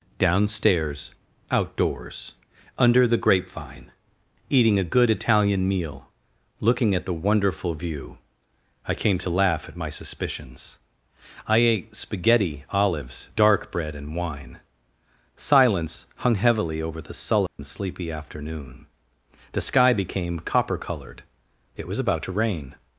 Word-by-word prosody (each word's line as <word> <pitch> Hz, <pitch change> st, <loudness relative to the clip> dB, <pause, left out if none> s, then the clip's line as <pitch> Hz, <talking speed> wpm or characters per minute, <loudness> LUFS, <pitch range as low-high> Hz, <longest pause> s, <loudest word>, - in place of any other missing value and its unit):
Downstairs, 95 Hz, -5 st, +1 dB, 0.4 s
outdoors, -, -, -2 dB, 0.4 s
under 125 Hz, 0 st, +6 dB
the 115 Hz, 0 st, +3 dB
grapevine, 90 Hz, -3 st, -1 dB, 0.6 s
eating 115 Hz, -7 st, +4 dB
a 90 Hz, -3 st, -2 dB
good 120 Hz, +1 st, +4 dB
Italian 100 Hz, -4 st, +2 dB
meal, 80 Hz, -8 st, -3 dB, 0.5 s
looking 115 Hz, -3 st, +2 dB
at 90 Hz, -, -2 dB
the 90 Hz, -, -2 dB
wonderful 95 Hz, -1 st, 0 dB
view, 80 Hz, -3 st, -7 dB, 0.7 s
I -, -, 0 dB
came 95 Hz, -4 st, +1 dB
to 90 Hz, -, -4 dB
laugh 90 Hz, -2 st, +1 dB
at -, -, -14 dB
my -, -, -4 dB
suspicions. 65 Hz, 0 st, -7 dB, 0.7 s
I 110 Hz, -, +4 dB
ate 110 Hz, -2 st, +2 dB
spaghetti, 100 Hz, -8 st, +1 dB
olives, 85 Hz, -11 st, -1 dB
dark 105 Hz, -2 st, +4 dB
bread 75 Hz, -3 st, -4 dB
and 75 Hz, +3 st, -8 dB
wine. 75 Hz, -7 st, -6 dB, 0.8 s
Silence 115 Hz, -, +3 dB
hung 120 Hz, -3 st, +1 dB
heavily 100 Hz, -8 st, +1 dB
over 80 Hz, 0 st, -5 dB
the -, -, -12 dB
sullen 70 Hz, -, -1 dB
sleepy 85 Hz, +2 st, -5 dB
afternoon. 75 Hz, -3 st, -9 dB, 0.6 s
The -, -, -1 dB
sky 125 Hz, -1 st, +5 dB
became 90 Hz, -4 st, -3 dB
copper -, -, 0 dB
colored. -, -, -9 dB, 0.5 s
It -, -, -8 dB
was -, -, -3 dB
about -, -, 0 dB
to 95 Hz, -, -5 dB
rain. 95 Hz, -, -2 dB
95 Hz, 125 wpm, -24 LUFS, 80-110 Hz, 0.8 s, under